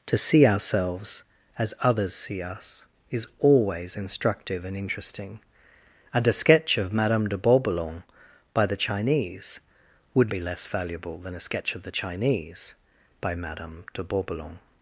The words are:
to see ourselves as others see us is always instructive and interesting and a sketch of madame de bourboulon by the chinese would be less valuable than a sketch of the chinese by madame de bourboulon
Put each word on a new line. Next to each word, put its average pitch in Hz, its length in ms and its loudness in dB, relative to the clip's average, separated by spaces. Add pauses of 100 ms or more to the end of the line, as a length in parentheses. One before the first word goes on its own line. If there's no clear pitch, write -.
to 123 100 4
see 147 300 8
ourselves 98 760 0 (360)
as 110 220 -2
others 107 340 2
see 98 260 -6
us - 440 -12 (260)
is 117 160 -6 (120)
always 98 560 4
instructive 98 720 -4
and 95 100 -6
interesting 98 640 -8 (760)
and 120 140 2
a 113 60 6
sketch - 440 4
of 95 140 -2
madame 110 380 2
de 98 80 -2
bourboulon 92 640 2 (500)
by 107 120 4
the 98 100 -2
chinese 104 840 -4 (540)
would 117 200 4
be 98 100 -4
less 87 280 -8
valuable 87 500 -6
than 90 160 -10
a 87 60 -12
sketch - 360 -6
of 92 60 -12
the 101 100 -12
chinese 92 840 -4 (460)
by 90 160 -4
madame 82 480 -10 (100)
de 95 100 -8
bourboulon 87 540 -6 (240)